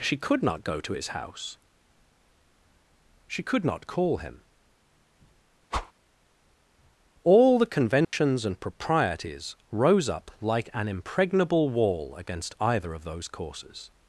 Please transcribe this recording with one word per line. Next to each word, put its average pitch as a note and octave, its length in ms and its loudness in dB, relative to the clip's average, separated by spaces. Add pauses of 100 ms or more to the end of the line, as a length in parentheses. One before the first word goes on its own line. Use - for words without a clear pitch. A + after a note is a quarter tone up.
She - 160 -2
could C#4 240 0
not E2+ 220 -2
go D#2 180 -4
to - 120 -6
his C#2 160 -6
house. - 480 -12 (1700)
She - 160 -8
could B3 200 0
not G2+ 240 -2
call F3 300 -2
him. A#1+ 240 -12 (2750)
All B3 360 8
the A3+ 80 4
conventions C3+ 760 2
and F#2+ 160 -2
proprieties F#2 960 -2 (140)
rose C#3 380 4
up E2 220 -6 (100)
like A2+ 320 -2
an G#2+ 160 -2
impregnable E3+ 800 0
wall F#2+ 500 0
against F2 400 -8
either G#2 340 0
of D#2+ 120 -12
those E2 240 -10
courses. - 600 -14 (180)